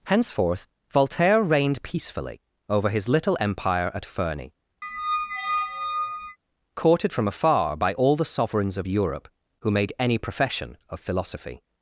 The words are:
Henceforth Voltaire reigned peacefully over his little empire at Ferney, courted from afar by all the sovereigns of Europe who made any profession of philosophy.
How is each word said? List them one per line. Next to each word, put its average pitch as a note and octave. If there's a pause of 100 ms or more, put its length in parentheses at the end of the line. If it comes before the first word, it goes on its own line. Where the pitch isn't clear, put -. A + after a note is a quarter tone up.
Henceforth G#2 (220)
Voltaire E3+
reigned C#3+
peacefully C2 (280)
over G#2
his G#2
little D#3+
empire F#2
at -
Ferney, D2+ (2250)
courted E3+
from A2
afar F#2+
by F#2
all C3+
the D#3
sovereigns G2+
of F#2+
Europe F#2 (320)
who A2
made G2+
any A#2+
profession - (100)
of -
philosophy. F#2 (200)